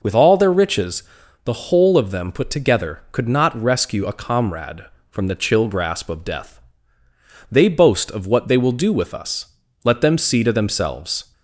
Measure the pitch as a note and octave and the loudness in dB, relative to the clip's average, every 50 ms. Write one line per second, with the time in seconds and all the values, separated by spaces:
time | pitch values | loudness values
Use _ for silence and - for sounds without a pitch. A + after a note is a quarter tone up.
0 | - G#2+ F#2+ A#2 C#3 E3+ G3 F#3 G3+ F#3+ F3+ F#3 G3+ G3 - - F2+ F2 E2+ - | -4 0 2 4 6 6 6 6 4 2 4 2 2 2 0 -4 -4 -4 -6 -12
1 | - - - - - _ _ _ _ - A2+ - - - F3+ F3 F3+ F#3+ F#3 D3+ | -14 -16 -20 -20 -20 _ _ _ _ -6 -6 -6 -4 0 4 4 4 6 4 2
2 | A2+ F#2+ G2 F2+ F2 F2+ - - B2+ - - D3 C3 C#3 B2 A2 F2+ D#2 D2+ - | 2 0 -4 -6 -6 -6 -6 -6 -6 -6 -6 -4 0 0 0 0 0 -6 -10 -12
3 | - - - - A#2+ A#2 B2+ D3 D#3 E3 - A#2 A2 B2 B2+ B2 - - - G2+ | -16 -6 -6 -4 -2 0 0 0 0 0 -2 -2 0 0 0 0 -2 -4 -4 -4
4 | G2 - G2+ - - - A#2+ B2 A#2+ G#2 E2+ D#2+ D#2 D#2 E2 E2+ - - - _ | -4 -4 -6 -8 -6 -2 -2 0 0 -2 -4 -6 -10 -12 -14 -16 -18 -20 -20 _
5 | _ _ _ - G2 F#2+ F#2 - - - - A2 A2+ A2 F#2 F#2 E2+ E2 E2+ - | _ _ _ -4 -4 -4 -4 -4 0 2 2 2 2 0 -2 -4 -4 -4 -6 -8
6 | - - E2+ D#2+ E2 F#2 E2 C2+ - - _ - _ _ _ _ _ _ _ _ | -8 -10 -10 -8 -8 -8 -8 -8 -10 -14 _ -20 _ _ _ _ _ _ _ _
7 | _ _ _ _ _ _ - - - _ G#2+ C3+ F3+ G#3+ E3 D#3+ F3 D3 G2 - | _ _ _ _ _ _ -20 -20 -18 _ 2 4 4 4 4 6 4 4 4 2
8 | - - - A2 F#2 F#2+ A#2 B2 - G2+ B2+ B2+ B2 B2+ B2 B2 F3+ G#3+ G3+ A#2 | -4 -8 -8 -10 -2 0 0 0 0 0 0 2 2 0 0 0 0 0 0 0
9 | E2+ - - - - - - - - _ _ _ _ _ _ _ _ A#2+ A#2+ - | -4 -4 -8 -12 -10 -10 -10 -10 -12 _ _ _ _ _ _ _ _ 0 2 4
10 | - D3+ E3 D#3 - - - A#2 A2+ A#2+ G#2+ A2+ G#2 G2+ - - F2+ D2+ B1+ B1+ | 2 2 2 2 0 0 0 2 2 2 0 0 -2 -2 -2 -4 -4 -4 -4 -10
11 | E2 - - - - _ _ _ | -10 -10 -10 -10 -10 _ _ _